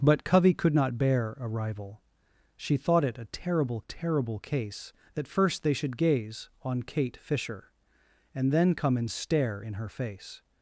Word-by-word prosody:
But 150 +1 +6
Covey 185 +1 +6
could 165 -2 +2
not 135 -5 +3
bear 125 -3 +1
a 120 - -6
rival. 110 -2 -6 0.6
She 145 - 0
thought 170 +5 +3
it 125 -3 -2
a 115 - -9
terrible 140 - -2
terrible 135 - -3
case 115 -8 -5 0.2
That 150 -3 -4
first 190 +2 +1
they 150 - +3
should 135 -2 -2
gaze 120 -9 0
on 125 -1 -2
Kate 130 -1 -3
Fisher, 115 -8 -5 0.6
And 135 +1 +1
then 175 +3 +5
come 135 -5 +1
and 115 -1 -2
stare 125 -11 -1
in 110 0 -9
her 110 +2 -7
face. 105 -3 -9
130 Hz, 170 wpm, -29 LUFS, 115-150 Hz, 0.6 s, But